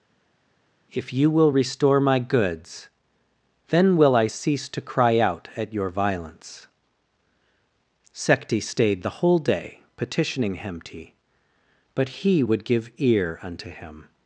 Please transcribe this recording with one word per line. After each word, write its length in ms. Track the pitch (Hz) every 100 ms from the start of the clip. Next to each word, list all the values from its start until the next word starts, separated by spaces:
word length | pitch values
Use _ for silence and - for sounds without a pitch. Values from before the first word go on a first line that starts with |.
| _ _ _ _ _ _ _ _ _
If 220 | 127 -
you 160 | 127 151
will 220 | 156 156
restore 500 | 139 127 - 139 139
my 200 | 139 131
goods, 680 | 123 131 95 82 82 - - _ _ _ _ _ _ _ _
then 280 | 165 190 175
will 180 | 147
I 120 | 123
cease 440 | 110 - - 139 -
to 120 | -
cry 380 | - - 120 117
out 300 | 104 82 - -
at 160 | 104
your 160 | 104 95
violence." 800 | 92 101 90 82 80 - - - _ _ _ _ _ _ _ _ _ _ _ _ _ _
Sekhti 480 | - - 143 - 110
stayed 420 | - - 110 95
the 180 | 95 -
whole 180 | 175 175
day 420 | 139 87 - - _ -
petitioning 600 | - - 156 135 107 85
Hemti, 560 | 101 85 - 82 80 _ _ _ _ _ _ _ _
but 140 | - 127
he 340 | - 196 180
would 240 | 113 110
give 260 | 107 117 117 -
ear 400 | 135 110 87 82
unto 280 | 92 85 90
him. 380 | 85 82 78 78 _